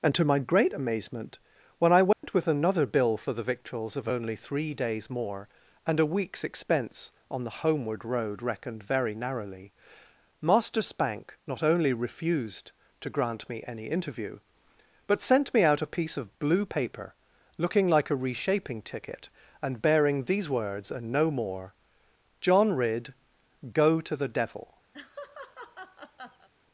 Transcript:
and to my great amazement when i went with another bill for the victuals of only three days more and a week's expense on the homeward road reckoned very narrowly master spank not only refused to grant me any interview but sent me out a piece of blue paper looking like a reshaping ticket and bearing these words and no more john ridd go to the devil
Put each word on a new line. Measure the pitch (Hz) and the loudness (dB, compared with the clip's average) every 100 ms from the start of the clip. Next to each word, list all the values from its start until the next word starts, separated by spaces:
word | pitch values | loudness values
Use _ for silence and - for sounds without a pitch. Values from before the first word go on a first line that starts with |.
and | 156 | 2
to | 139 | 2
my | 151 139 | 2 2
great | 127 180 359 | 4 4 4
amazement | 190 127 113 - 120 - - _ _ _ _ | 0 -2 -2 -4 -10 -10 -16 _ _ _ _
when | 170 | 6
i | 180 | 6
went | 185 208 - | 6 2 0
with | 180 165 | 0 2
another | 147 170 185 | 2 2 2
bill | 127 143 120 107 | 2 4 2 2
for | - | -2
the | 113 | -4
victuals | 110 123 - 120 110 139 | -4 -4 -6 -6 -6 -6
of | 110 | -4
only | 123 113 | -2 -4
three | 110 - 143 156 | -6 -6 -4 -4
days | 139 120 110 - | -4 -4 -4 -6
more | 123 107 98 101 _ _ _ | -6 -6 -8 -12 _ _ _
and | - 156 | -2 2
a | |
week's | 151 190 185 - | 2 2 -4 -6
expense | - - - 156 117 - - _ _ | -6 -8 0 0 0 -10 -16 _ _
on | 131 | -6
the | 120 | -6
homeward | - 160 156 113 107 | -2 0 0 -2 -6
road | 113 123 110 104 | -2 -2 -2 -4
reckoned | 120 110 - 113 | -4 -4 -8 -12
very | 104 135 120 | -2 -2 0
narrowly | 107 123 127 101 95 98 _ - - - _ _ _ | -4 -6 -6 -8 -12 -16 _ -20 -20 -20 _ _ _
master | 156 214 - 226 | 4 4 4 -4
spank | - - 135 104 - - - | -4 -2 -2 -2 -10 -16 -8
not | 131 | 0
only | 156 175 151 | 2 4 2
refused | 117 120 - 160 165 110 - - _ _ _ | 2 -4 -4 -2 -2 -2 -10 -16 _ _ _
to | 135 | -6
grant | 139 120 113 - | -2 -2 -4 -8
me | 117 - | -10 -8
any | 113 110 | -10 -4
interview | 180 170 113 101 104 _ _ _ _ _ _ - | -4 -4 -6 -8 -8 _ _ _ _ _ _ 0
but | 208 | 0
sent | - 262 277 | 4 2 4
me | 240 | 4
out | 165 147 | 4 4
a | 156 | 0
piece | - 160 - | -4 -4 -6
of | 110 _ | -8 _
blue | 147 185 | 0 2
paper | 208 156 120 - 95 _ _ _ _ - | 0 -4 -4 -6 -14 _ _ _ _ -6
looking | 170 202 190 | 0 2 6
like | 156 143 | 4 4
a | |
reshaping | 139 127 117 - 196 - 113 | -2 -2 -2 -2 -2 -4 -10
ticket | - 113 - - - _ - _ | -8 -10 -10 -14 -16 _ -20 _
and | 139 117 | -6 0
bearing | 156 156 147 143 | 4 6 4 2
these | 123 196 165 | 0 -2 0
words | 127 104 101 101 | -2 -2 -6 -6
and | 135 117 | -8 -2
no | 135 160 | 2 2
more | 135 104 95 95 _ _ _ _ _ _ _ | 0 -2 -6 -10 _ _ _ _ _ _ _
john | - 185 220 | 4 6 4
ridd | 147 117 113 120 - _ _ _ _ 123 | 2 0 0 -6 -18 _ _ _ _ -2
go | 127 151 165 | 4 4 4
to | 160 | 0
the | 143 135 | -4 -2
devil | 120 117 - - _ _ 294 - - 571 587 494 494 - - 370 - 302 _ 247 _ 180 _ _ | -2 -4 -6 -16 _ _ -20 -18 -18 -16 -16 -18 -16 -18 -16 -20 -20 -20 _ -20 _ _ _ _